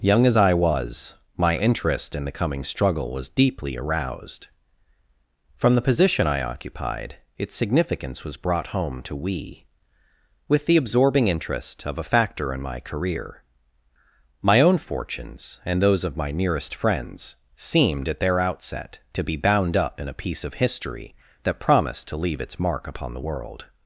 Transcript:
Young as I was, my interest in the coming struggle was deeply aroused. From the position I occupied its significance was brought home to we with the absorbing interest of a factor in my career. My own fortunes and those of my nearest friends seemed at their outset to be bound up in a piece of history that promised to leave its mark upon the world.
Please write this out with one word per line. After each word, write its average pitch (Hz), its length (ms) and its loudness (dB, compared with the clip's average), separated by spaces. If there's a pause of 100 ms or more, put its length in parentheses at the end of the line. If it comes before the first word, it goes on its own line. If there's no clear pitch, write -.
Young 104 220 6
as 123 100 4
I 98 200 6
was, 78 600 0 (200)
my 85 220 2
interest 85 580 0
in 71 80 -4
the 69 80 -4
coming 71 320 -4
struggle 76 480 0
was 67 160 -4
deeply 71 480 0
aroused. 80 680 -6 (1120)
From 123 180 4
the 120 80 4
position 135 420 2
I 71 160 0
occupied 58 760 -8 (200)
its - 200 -4
significance 113 680 0
was 76 140 -6
brought 87 320 -2
home 73 340 -4
to - 140 -8
we 98 500 -6 (800)
with 143 200 2
the 170 100 4
absorbing 127 500 4
interest 80 580 -2
of 73 140 -4
a 80 60 -6
factor 90 480 0
in 67 80 -6
my 64 180 -6
career. 73 640 -6 (1000)
My 104 200 6
own 175 180 6
fortunes - 840 -8
and 90 180 2
those 98 220 4
of 78 120 -4
my 73 140 -2
nearest 82 460 -2
friends 92 580 -2 (220)
seemed 78 520 2
at 76 120 -4
their 92 180 2
outset - 640 -4 (140)
to 87 100 -2
be 80 120 -2
bound 95 400 2
up 80 240 0
in 71 60 -4
a 67 140 -10
piece - 240 -4
of 69 100 -8
history - 640 -4 (260)
that - 180 -2
promised 87 480 2
to 78 80 -6
leave 80 240 -2
its - 180 -8
mark 87 280 -2
upon 65 280 -8
the 65 120 -6
world. 60 420 -8 (180)